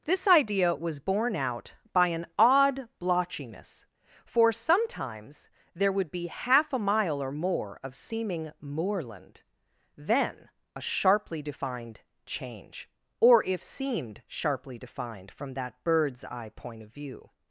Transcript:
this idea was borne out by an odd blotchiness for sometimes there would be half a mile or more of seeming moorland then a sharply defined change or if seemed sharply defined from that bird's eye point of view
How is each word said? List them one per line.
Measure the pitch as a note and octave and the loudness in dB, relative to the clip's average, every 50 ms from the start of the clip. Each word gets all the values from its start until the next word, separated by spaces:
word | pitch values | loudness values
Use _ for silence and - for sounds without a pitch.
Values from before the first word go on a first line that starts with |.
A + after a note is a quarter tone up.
| _ | _
this | - F4 F#4 - | 0 0 2 4
idea | G#4 F4+ D#4 C4 G#3 G#3 G3 F3+ F3 E3 | 6 6 6 4 2 0 2 2 2 2
was | - E3 E3+ D3+ C#3+ | 0 -2 -4 -4 -2
borne | _ - F#3+ G#3 A3+ A#3+ G#3 | _ 0 0 0 0 0 0
out | D3+ C3+ B2+ A#2+ A2+ _ - - _ _ _ _ | 0 -2 -2 -4 -6 _ -14 -20 _ _ _ _
by | F3+ F3+ | 2 4
an | F3 E3 E3 E3+ _ _ - | 4 2 -4 -6 _ _ 4
odd | A3 B3 C4+ C#4 C#4 C#4 C4 C4+ B3 - _ _ | 6 6 8 6 4 4 2 -2 -10 -12 _ _
blotchiness | F3 F#3 F3+ F3+ F3 - - - C#3 A#2+ - - - - - - - _ _ _ _ _ - - _ | 0 2 2 2 0 -2 -6 -10 -10 -10 -12 -12 -12 -10 -10 -10 -10 _ _ _ _ _ -20 -20 _
for | - - A#3 A3+ A3+ | -2 4 6 6 6
sometimes | A3 - - - E4+ G#4 A#4 A4 - F#3 C#3+ B2 A2 G#2+ G#2+ A#2+ D#3 - - - _ _ _ _ _ | 6 2 4 4 4 4 4 0 -2 -6 -6 -6 -6 -10 -12 -12 -14 -14 -14 -16 _ _ _ _ _
there | E3+ G3 G3 | 0 2 2
would | F#3+ G3 F#3 D3+ | 2 2 -2 -2
be | - F3 E3+ | -4 -6 -6
half | E3 - - - B3 B3+ C#4+ D#4 - - | -6 -8 -8 0 4 4 4 4 2 -2
a | A3+ | 0
mile | G#3 G3 G#3 A3 G#3 E3+ D3 C#3+ | 0 2 2 2 2 0 0 -2
or | C#3 C3+ | -2 -4
more | C#3+ D3+ E3 F#3+ F#3 C3+ A2 G2+ G2 - - | -2 -2 -2 0 0 -2 -2 -6 -8 -10 -10
of | C3+ B2+ | -8 -6
seeming | - - - A3+ A3+ A3+ G#3 F3+ E3 D#3+ D3+ D3 _ | -6 -6 -4 -4 -4 -2 -2 -4 -4 -6 -8 -10 _
moorland | D#3 C#3+ C#3+ D#3 E3+ G3 G#3 F#3+ C3+ A#2 G#2 F2 F2+ - _ - _ _ _ _ _ _ _ _ _ _ _ | -10 -6 -4 -2 -2 -2 -2 -2 -4 -6 -10 -14 -16 -16 _ -18 _ _ _ _ _ _ _ _ _ _ _
then | - D3 D#3+ A#3 C#4 B3+ B2+ - - - - _ _ _ _ _ | -12 -2 0 2 2 2 -2 -4 -12 -20 -20 _ _ _ _ _
a | C#3 | -8
sharply | - - - - - F#3 G3+ G#3 _ - E3+ D#3 C#3+ | -6 -4 -4 2 4 4 4 4 _ -6 -8 -6 -6
defined | D3 B2 - C#3+ C3 B2 A#2+ A#2 A#2 A2 - _ _ _ _ _ | -8 -6 -6 -6 -6 -6 -6 -8 -10 -14 -16 _ _ _ _ _
change | - - - C#3+ B2 A#2+ G2+ C2+ A1 - - - _ _ _ _ _ _ _ | -10 -8 -8 -6 -8 -10 -12 -14 -14 -16 -16 -16 _ _ _ _ _ _ _
or | A3 B3 B3 G#3+ - | 8 8 8 8 6
if | F3+ F#3 F3 - | 2 -2 -2 -2
seemed | - - - C4+ C#4 B3+ F3 B2+ A2 G#2 - _ | -4 -4 -2 -2 -2 -2 -2 -4 -6 -10 -14 _
sharply | _ - - - D#3 C#3 B2+ - C3+ B2+ A2 | _ -8 -2 0 0 -2 -2 -6 -10 -10 -10
defined | - - - - B2 A#2+ A2 G2 F#2 F#2+ | -12 -12 -8 -8 -8 -8 -8 -12 -14 -16
from | - - D3 C3+ C3 | -10 -10 -8 -6 -6
that | C3 B2+ B2 _ _ _ | -6 -6 -6 _ _ _
bird's | E3+ E3 D#3+ D#3 C#3+ B2 - C3+ | 2 2 2 2 0 -2 -6 -10
eye | - B2+ B2 A2+ A2 | -8 -8 -8 -8 -10
point | _ - - B2 A#2 A2 | _ -10 -10 -10 -10 -10
of | G#2+ G#2+ | -14 -14
view | _ C#3+ D3 C#3 A#2+ D#2+ - - _ _ _ _ | _ -10 -8 -8 -8 -10 -14 -18 _ _ _ _